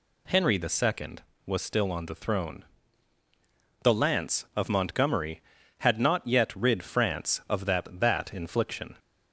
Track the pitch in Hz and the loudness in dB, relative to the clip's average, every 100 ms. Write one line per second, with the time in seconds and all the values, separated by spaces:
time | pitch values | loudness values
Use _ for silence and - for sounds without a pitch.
0 | _ _ - 185 175 98 82 - 117 - | _ _ 0 2 4 2 0 0 0 0
1 | 78 - - _ - 95 - 110 98 87 | -10 -10 -18 _ -4 -2 0 0 0 -2
2 | 85 80 - 104 82 - - _ _ _ | -6 -6 -2 -2 -2 -8 -16 _ _ _
3 | _ _ _ _ _ _ _ _ 123 110 | _ _ _ _ _ _ _ _ 4 4
4 | 151 117 80 - - - 98 101 92 - | 2 0 -2 -6 -4 -4 0 0 0 0
5 | 143 107 78 80 _ _ _ _ 131 110 | 0 0 -4 -8 _ _ _ _ 2 4
6 | 135 175 120 123 113 98 123 104 - 123 | 2 0 0 2 2 0 0 0 0 0
7 | 110 80 - - - 101 98 92 - 90 | 0 0 -4 -6 -2 -2 0 -2 -2 0
8 | 120 82 - 98 85 117 113 - - - | 0 2 -4 -8 -4 -2 -2 -6 -10 -14
9 | _ _ _ | _ _ _